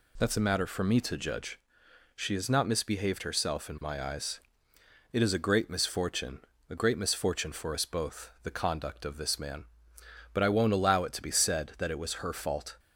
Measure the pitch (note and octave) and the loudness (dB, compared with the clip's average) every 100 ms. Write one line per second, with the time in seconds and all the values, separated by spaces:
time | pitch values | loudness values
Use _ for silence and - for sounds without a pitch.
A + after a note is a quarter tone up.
0 | _ - A#2+ - G#2 G2 F2+ - F#2+ A#2+ | _ -2 0 2 2 2 0 0 4 4
1 | - C#2+ D2+ A1+ - - _ _ - - | 2 -4 -4 -4 -8 -14 _ _ -20 -20
2 | _ - - G2 F#2 C3+ A2 A2 - G2+ | _ -8 -2 -2 2 2 2 0 0 0
3 | G2 F#2 E2+ - F2 D2 - D2+ D2+ C#2+ | 0 0 -2 -2 0 -2 -6 -8 -4 -4
4 | C2+ D2 - - _ _ _ _ - - | -4 -4 -6 -8 _ _ _ _ -20 -20
5 | _ A#2+ A2+ F#2 G2 G#2 - F2 - - | _ 2 4 4 4 2 2 -2 -2 0
6 | F2+ - B1+ C#2 - _ _ F2 A2+ G#2+ | -2 -2 -6 -12 -18 _ _ 0 2 2
7 | G2 - F#2+ E2+ D#2+ - E2 D#2 - E2+ | -2 0 0 0 -4 -6 -6 -4 -2 -2
8 | D2+ - - - D#2+ - F2+ D#2+ D2+ - | -4 -6 -16 -12 -10 -2 0 0 -4 -6
9 | D2 C#2+ D2+ - D2 C#2+ - - _ - | -8 -4 -4 -2 -4 -10 -14 -20 _ -20
10 | - - - G2 G2+ G#2 A2+ G2 F#2+ F#2 | -20 -20 -6 2 4 6 6 6 6 4
11 | F2+ - D#2 - - E2 D2+ - F2 D2+ | 2 -6 -2 2 2 2 -2 -4 -4 -2
12 | E2 - - - - D2 - - _ | -4 -4 -6 -4 -4 -4 -6 -16 _